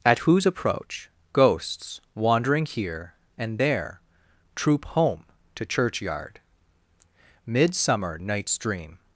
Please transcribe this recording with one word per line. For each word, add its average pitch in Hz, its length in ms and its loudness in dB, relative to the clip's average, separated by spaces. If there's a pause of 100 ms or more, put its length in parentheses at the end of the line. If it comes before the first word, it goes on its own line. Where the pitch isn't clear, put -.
At 120 160 6
whose 185 280 4
approach - 640 -4 (220)
ghosts, - 680 2 (140)
wandering 117 500 2
here 90 520 -6 (220)
and 110 220 -6
there, 120 460 -2 (520)
Troop 147 300 2
home 143 400 0 (300)
to 113 100 -8
churchyard. 95 760 -4 (1080)
MIDSUMMER 117 720 0
NIGHT'S 101 400 -4
DREAM. 85 400 -6 (160)